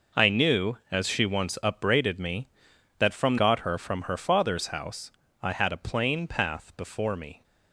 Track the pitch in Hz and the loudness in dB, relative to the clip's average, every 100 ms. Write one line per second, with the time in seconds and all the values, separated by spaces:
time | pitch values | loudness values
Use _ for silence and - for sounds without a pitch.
0 | _ - 107 104 160 113 98 117 _ 95 | _ 4 4 6 4 4 0 -4 _ -2
1 | 92 - 107 98 92 - 107 - 95 131 | -2 0 0 2 -2 -2 -4 0 2 2
2 | 117 90 87 92 127 _ _ _ _ _ | 2 -4 -6 -6 -10 _ _ _ _ _
3 | 104 - 135 123 107 113 95 85 - 92 | 0 2 2 4 4 4 0 -4 -4 -4
4 | 92 90 - 190 143 87 - 78 - - | -4 -6 2 2 2 -2 -4 -6 -8 -10
5 | - _ _ _ 92 - 95 87 - 117 | -16 _ _ _ -6 0 -2 -2 -4 -2
6 | 123 156 170 - 87 76 - - 90 - | -2 -2 -4 -2 -2 -4 -12 -14 -10 -4
7 | 107 92 76 - _ _ _ | -4 -4 -8 -16 _ _ _